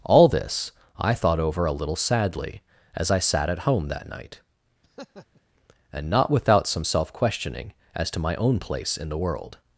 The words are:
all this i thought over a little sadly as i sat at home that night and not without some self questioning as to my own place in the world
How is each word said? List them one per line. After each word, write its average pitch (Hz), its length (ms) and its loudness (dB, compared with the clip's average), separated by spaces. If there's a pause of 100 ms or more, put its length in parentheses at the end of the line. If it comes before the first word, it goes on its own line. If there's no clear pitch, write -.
all 151 240 10
this - 460 -2 (260)
i 117 160 0
thought 82 260 2
over 80 260 0
a 76 60 0
little 76 240 -4
sadly 101 640 -2 (340)
as 82 160 -2
i 95 80 2
sat 76 300 0
at 87 200 -2
home 90 180 0
that - 200 -8
night - 320 -14 (1500)
and 73 180 -8
not 123 220 2
without 113 360 4
some 82 180 -4
self 82 280 -2
questioning 71 600 -4 (220)
as - 160 -4
to - 80 -6
my 82 180 -2
own 120 220 2
place - 380 -6
in 78 120 -8
the 76 100 -4
world 78 420 -4 (200)